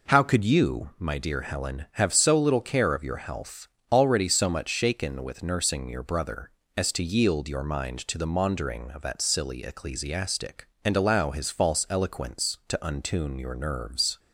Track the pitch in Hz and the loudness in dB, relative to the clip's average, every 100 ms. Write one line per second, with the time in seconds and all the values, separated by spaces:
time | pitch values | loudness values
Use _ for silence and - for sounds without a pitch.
0 | - 139 135 123 101 160 95 - 76 _ | 6 4 6 4 6 4 4 0 -8 _
1 | 85 73 76 69 - 71 67 67 - - | -4 -2 -2 -4 -4 -6 -6 -6 -8 0
2 | 98 - - 156 147 127 - 135 98 69 | 2 4 6 6 6 2 2 2 2 0
3 | 69 64 - - - - - _ _ 120 | -2 -6 -8 -10 -10 -16 -20 _ _ 6
4 | 135 113 90 - 95 82 - - 120 120 | 6 4 4 2 2 0 -2 0 0 0
5 | 73 67 65 - 82 87 - 71 64 62 | -4 -6 -8 -6 -4 0 0 -2 -6 -8
6 | 67 85 80 - - _ _ - 90 - | -2 -2 -2 -6 -12 _ _ -4 -2 -2
7 | 85 107 110 76 71 69 71 73 65 64 | 0 4 4 2 -2 -4 -2 -2 -4 -6
8 | - 82 80 85 98 98 69 58 60 73 | -8 -4 -2 0 0 0 -4 -6 -10 -10
9 | 65 - - - 67 62 60 - - 64 | -10 -4 -2 -2 -2 -8 -10 -10 -10 -6
10 | 71 85 92 - - - _ _ 107 98 | -6 -4 -4 -4 -6 -14 _ _ 0 2
11 | 98 110 73 73 76 - 87 78 - 95 | 4 2 2 -2 -6 0 2 2 0 0
12 | 92 - 64 - - - _ - 80 71 | -2 -4 -10 -4 -6 -6 _ -6 -4 -4
13 | - 90 73 67 64 64 76 65 53 64 | -2 -2 -2 -4 -6 -4 -4 -4 -6 -2
14 | - - _ | -4 -4 _